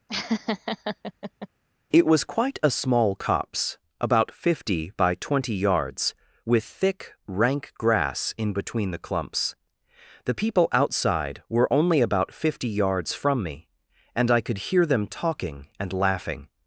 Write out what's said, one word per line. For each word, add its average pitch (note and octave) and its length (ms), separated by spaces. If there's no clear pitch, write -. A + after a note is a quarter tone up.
It E3+ 140
was D#3 180
quite - 400
a D3 60
small A#2+ 460
copse, - 640
about A2+ 320
fifty F#2+ 640
by F2+ 180
twenty C3 400
yards, F2+ 600
with A2+ 180
thick - 500
rank A#2+ 540
grass G2 560
in G#2+ 160
between G2 400
the E2+ 60
clumps. - 580
The B2 80
people G#3 400
outside F2+ 760
were A#2 240
only D#3 300
about G2 320
fifty D3 340
yards F#2+ 460
from C#3 280
me, D2+ 260
and A#2+ 160
I A#2+ 120
could - 280
hear F3+ 140
them A#2 240
talking D#2 600
and F#2+ 140
laughing. F#2 540